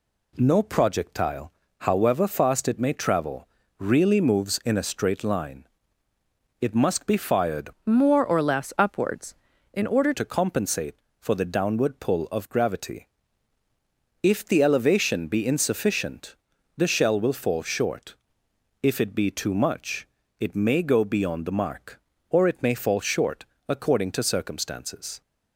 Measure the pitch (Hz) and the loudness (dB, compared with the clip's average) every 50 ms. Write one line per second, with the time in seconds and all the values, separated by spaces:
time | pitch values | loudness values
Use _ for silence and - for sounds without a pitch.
0 | _ _ _ _ _ _ _ - 123 131 156 202 208 - - - 123 107 - 92 | _ _ _ _ _ _ _ 2 4 4 4 4 2 2 2 2 2 2 2 -2
1 | 87 _ _ - 92 73 73 67 73 82 _ _ _ _ _ _ - - 92 95 | -4 _ _ -2 -2 -2 -2 -6 -12 -16 _ _ _ _ _ _ 0 0 2 4
2 | 107 117 123 143 196 196 - - 147 131 135 - - 131 120 107 120 135 151 - | 4 2 2 2 -2 -2 0 0 2 2 2 0 -2 -4 -4 -2 -2 -4 -4 -2
3 | - - 98 87 78 76 67 64 - _ _ _ _ _ _ _ 98 98 120 147 | 0 0 0 0 0 -4 -10 -12 -16 _ _ _ _ _ _ _ 0 2 4 4
4 | 175 196 208 208 175 127 104 98 98 98 - - _ 120 107 98 92 - - - | 4 4 2 2 4 4 2 2 0 -2 -6 -4 _ -2 -2 0 -2 -4 -4 -2
5 | 107 92 98 - - 107 104 90 78 71 67 67 - _ _ _ _ _ _ _ | -2 -2 -2 -2 -2 -2 -2 -2 -4 -8 -12 -18 -20 _ _ _ _ _ _ _
6 | _ _ _ _ _ _ _ _ _ _ _ _ 120 113 104 117 127 170 - - | _ _ _ _ _ _ _ _ _ _ _ _ -4 0 2 2 2 2 0 -2
7 | - - 214 196 - - 123 98 90 85 78 76 71 - _ _ _ 214 220 247 | -2 -2 -2 -2 0 0 2 2 2 0 -2 -6 -8 -10 _ _ _ 2 4 4
8 | 277 285 285 285 262 - 170 165 151 147 135 135 139 - - - 202 208 _ - | 6 6 4 4 4 2 2 2 2 0 0 -2 -4 -4 0 0 0 0 _ -4
9 | 120 - - - - - - _ _ _ _ _ _ _ _ 202 208 - 226 262 | -4 -4 -4 -8 -12 -20 -20 _ _ _ _ _ _ _ _ -4 -4 0 2 2
10 | 277 294 277 - - _ - - 185 185 - 135 104 - - - 80 71 - _ | 2 2 0 -2 -4 _ 0 0 0 0 0 -2 -2 -2 -4 -4 -4 -6 -10 _
11 | _ _ _ _ _ - 110 92 92 87 87 104 95 104 107 113 131 143 135 _ | _ _ _ _ _ -2 0 0 0 -2 0 -2 0 0 0 0 0 -2 -2 _
12 | - - 95 85 80 - - 110 - _ - 117 117 113 95 - - - 57 - | -2 -2 0 0 -2 -4 -6 -6 -6 _ 0 0 0 0 -2 -6 -8 -12 -12 -14
13 | - _ _ _ _ _ _ _ _ _ _ _ _ _ _ _ _ _ _ _ | -16 _ _ _ _ _ _ _ _ _ _ _ _ _ _ _ _ _ _ _
14 | _ _ _ _ - 180 208 - - - 196 156 139 147 143 131 113 139 185 202 | _ _ _ _ 2 2 2 2 0 2 4 4 6 6 4 4 4 4 2 2
15 | - - - 90 82 78 107 113 98 120 143 147 - - 110 - - 208 196 - | 2 -2 -2 -4 -4 -2 -2 -2 0 0 0 0 0 -2 -2 0 0 -2 -2 0
16 | - 76 64 - - - - _ _ _ _ _ _ _ _ - 170 180 - - | -6 -6 -10 -12 -18 -20 -20 _ _ _ _ _ _ _ _ -2 -2 0 2 2
17 | 147 110 107 104 104 131 135 - - 101 85 80 80 - - - 127 90 67 - | 2 2 2 2 0 0 -2 -2 -2 -2 -2 -2 -4 -6 -2 -2 -2 -2 -2 -8
18 | _ - - _ _ _ _ _ _ _ _ _ _ _ _ _ - 139 127 - | _ -20 -20 _ _ _ _ _ _ _ _ _ _ _ _ _ 0 0 2 0
19 | 120 101 98 107 104 98 - - - 110 95 98 131 160 - - - - - - | -4 -2 0 -2 -2 -2 -2 -4 -4 -2 0 0 0 0 -2 -6 -8 -10 -10 -10
20 | - _ _ _ _ _ _ _ 110 - - 104 104 110 131 170 180 143 131 113 | -12 _ _ _ _ _ _ _ -6 -4 -2 0 0 2 0 0 2 2 2 2
21 | 107 98 110 104 95 90 82 82 82 87 95 101 101 76 67 - _ - - _ | 2 2 0 0 0 0 -2 -4 -6 -4 -2 -2 -2 -4 -6 -12 _ -20 -20 _
22 | _ _ _ _ _ _ - 175 185 180 160 _ - 123 123 - - 113 101 104 | _ _ _ _ _ _ 2 2 4 2 0 _ 0 -2 -2 0 0 0 0 0
23 | - - - - 139 80 71 _ - _ _ _ _ - 135 - - - 139 107 | 0 -2 0 0 0 -2 -2 _ -18 _ _ _ _ -6 -6 -4 0 0 2 2
24 | 98 92 - - 120 - - 95 82 - 78 78 - - 71 62 64 - - - | 2 -2 -2 -2 -2 0 -2 -2 -4 -6 -8 -8 -8 -8 -10 -12 -12 -14 -14 -12
25 | - - - - _ _ _ _ _ _ _ | -14 -14 -14 -16 _ _ _ _ _ _ _